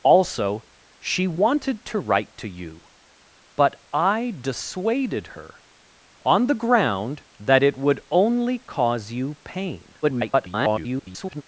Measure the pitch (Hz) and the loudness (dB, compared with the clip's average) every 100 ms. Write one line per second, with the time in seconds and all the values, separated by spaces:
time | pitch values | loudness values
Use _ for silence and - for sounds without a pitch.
0 | 135 180 180 - 101 107 _ _ _ _ | 8 6 4 -2 -4 -4 _ _ _ _
1 | - - 185 165 208 294 - 220 - 214 | -6 -2 -2 0 0 0 -2 -6 -6 -6
2 | 110 101 104 - 110 90 85 80 _ _ | 0 0 0 -12 -12 -10 -12 -14 _ _
3 | _ _ _ _ _ - 143 - _ 156 | _ _ _ _ _ 0 0 0 _ 0
4 | 180 220 247 170 135 123 - 185 202 262 | 0 0 -4 -6 -6 -6 -8 -4 -2 -2
5 | 254 123 90 80 78 - _ _ _ _ | -2 -4 -8 -16 -18 -20 _ _ _ _
6 | _ _ 127 175 240 233 233 240 135 98 | _ _ 2 4 4 0 2 4 4 0
7 | 110 147 - _ 104 135 143 131 139 147 | -4 -8 -14 _ 4 6 6 2 0 0
8 | - 170 214 240 240 247 - - 120 120 | 2 2 2 2 -2 -4 -6 0 0 0
9 | 104 120 135 147 - 185 190 92 - - | -4 -6 -6 -8 -12 -8 -8 -8 -14 -4
10 | 151 127 117 135 95 98 123 107 98 131 | -2 0 0 -2 -2 -2 0 0 -4 -6
11 | - 92 190 151 | -8 -12 -10 -10